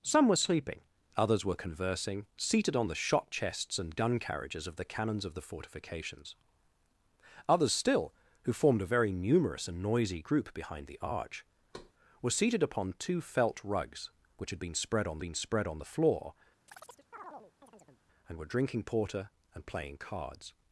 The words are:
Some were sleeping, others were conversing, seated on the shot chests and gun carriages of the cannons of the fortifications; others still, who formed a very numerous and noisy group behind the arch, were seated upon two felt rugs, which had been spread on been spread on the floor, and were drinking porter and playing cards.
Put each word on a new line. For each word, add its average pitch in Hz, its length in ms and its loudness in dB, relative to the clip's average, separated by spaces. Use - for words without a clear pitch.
Some 294 240 6
were 196 80 8
sleeping, 160 460 2
others 107 280 4
were 92 120 0
conversing, 92 680 -4
seated 202 400 2
on 117 100 2
the 80 80 -2
shot - 360 0
chests - 480 -4
and 82 180 -6
gun 117 240 2
carriages - 440 -6
of 87 120 -8
the 90 80 -4
cannons 110 400 -4
of 85 100 -6
the 92 60 -6
fortifications; - 960 -12
others 156 240 6
still, - 400 2
who 127 100 0
formed 123 280 4
a 98 40 -2
very 113 260 4
numerous 98 560 2
and 87 160 -6
noisy 104 380 0
group 147 320 0
behind 76 340 -10
the - 140 -14
arch, - 440 -6
were 123 80 0
seated 214 340 4
upon 95 300 -2
two 180 260 -2
felt - 460 2
rugs, - 460 -4
which - 120 -8
had 85 100 -8
been 85 140 -6
spread 104 340 0
on 80 120 -6
been 87 140 -6
spread - 340 -2
on 78 120 -6
the 71 60 -10
floor, 151 500 2
and - 80 -8
were 78 80 -6
drinking 120 380 0
porter 101 480 -2
and - 100 -14
playing 71 320 -8
cards. - 560 -10